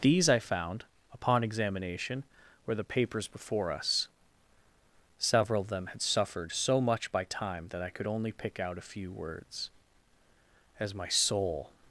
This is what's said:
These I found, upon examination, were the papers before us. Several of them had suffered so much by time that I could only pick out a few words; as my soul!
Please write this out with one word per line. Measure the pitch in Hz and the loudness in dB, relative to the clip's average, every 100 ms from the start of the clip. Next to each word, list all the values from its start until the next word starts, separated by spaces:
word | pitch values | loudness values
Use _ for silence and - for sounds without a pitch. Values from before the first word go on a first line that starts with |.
These | 135 175 165 | 6 6 6
I | 120 | 4
found, | - 90 85 107 - _ _ | 4 -2 -2 -6 -10 _ _
upon | - - 123 | -4 4 4
examination, | 113 107 104 95 92 87 - 131 - - - - | 4 0 0 0 -4 -4 -4 -6 -8 -20 -20 -14
were | - | -4
the | 107 | -4
papers | 104 131 120 113 98 | 0 0 2 0 -6
before | - - 107 90 | -10 -4 -2 0
us. | 71 - - - _ _ _ _ _ _ _ _ _ _ _ | -2 0 0 -2 _ _ _ _ _ _ _ _ _ _ _
Several | - 117 107 107 | 4 4 4 0
of | 98 | 0
them | 95 92 | -4 -6
had | - | -4
suffered | - - 101 - 82 | 0 2 0 -2 -6
so | - - 131 | -2 2 4
much | 120 113 - | 4 0 0
by | 95 | -2
time | 92 - 104 87 82 | -2 -4 -4 -6 -6
that | 87 | -6
I | 90 | -6
could | - 107 | -4 -2
only | 110 110 | -2 -2
pick | - 107 - | -4 -6 -4
out | 90 87 | -6 -6
a | |
few | - 104 92 | -10 -8 -8
words; | 101 82 85 - - - - _ _ _ _ _ _ _ _ _ - | -6 -8 -8 -10 -12 -12 -14 _ _ _ _ _ _ _ _ _ -6
as | 107 | -6
my | 98 87 | -4 -2
soul! | - - 104 95 76 67 - - | 2 2 2 0 -2 -8 -16 -20